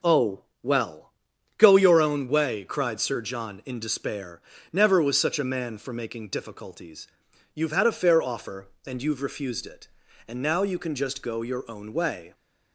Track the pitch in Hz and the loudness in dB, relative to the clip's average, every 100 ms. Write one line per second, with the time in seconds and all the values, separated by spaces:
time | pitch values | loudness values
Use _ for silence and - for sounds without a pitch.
0 | 170 156 113 98 _ _ 123 139 101 78 | 6 4 4 -2 _ _ 0 0 0 -8
1 | - _ _ _ _ - 208 196 185 165 | -20 _ _ _ _ 6 8 10 8 6
2 | 151 147 127 147 143 107 98 - 127 110 | 6 0 0 0 0 -4 -6 -4 -4 -4
3 | - 131 113 123 110 98 135 123 110 - | -4 -4 -4 -8 -8 -10 -10 -8 -6 -6
4 | 131 104 90 85 _ - - 180 208 185 | -6 -6 -8 -14 _ -20 -8 2 4 6
5 | 143 131 147 - 127 131 123 107 - 117 | 4 2 0 0 -2 -2 -6 -8 -8 -8
6 | 113 117 107 131 110 - 101 - 85 78 | -8 -10 -8 -8 -8 -14 -14 -14 -16 -16
7 | - _ _ _ _ - 156 160 226 - | -20 _ _ _ _ -6 -2 2 0 2
8 | 180 165 135 117 - 95 98 _ - 127 | 4 4 2 -6 -8 -12 -14 _ -10 -4
9 | 143 131 135 - 139 113 - 76 - _ | -4 -2 -6 -4 -6 -6 -10 -16 -20 _
10 | _ - - 123 143 170 202 180 160 135 | _ -20 -12 -4 -2 0 0 -2 -4 -2
11 | 135 - 120 117 120 127 135 107 104 127 | -4 -4 -6 -4 -4 -6 -8 -12 -6 -2
12 | 170 98 85 _ _ _ _ | -2 -4 -12 _ _ _ _